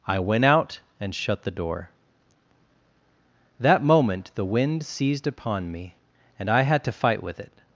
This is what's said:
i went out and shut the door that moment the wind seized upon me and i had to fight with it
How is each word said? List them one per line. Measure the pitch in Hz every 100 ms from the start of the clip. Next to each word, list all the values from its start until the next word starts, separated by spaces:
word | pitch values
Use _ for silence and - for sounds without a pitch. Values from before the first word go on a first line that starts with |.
| -
i | 95
went | 92 110
out | 135 156 - - _ _
and | 101
shut | 90 - 101
the | -
door | 87 85 82 87 _ _ _ _ _ _ _ _ _ _ _ _ _ _ _ _ _
that | 127 175
moment | 143 160 120 92 92
the | -
wind | 95 117 135 160
seized | 151 - 139 143 147
upon | - 117 101 87
me | 82 90 _ _ _ _ -
and | 98
i | 117
had | 139 151
to | -
fight | - 123 104
with | 90 -
it | - _ _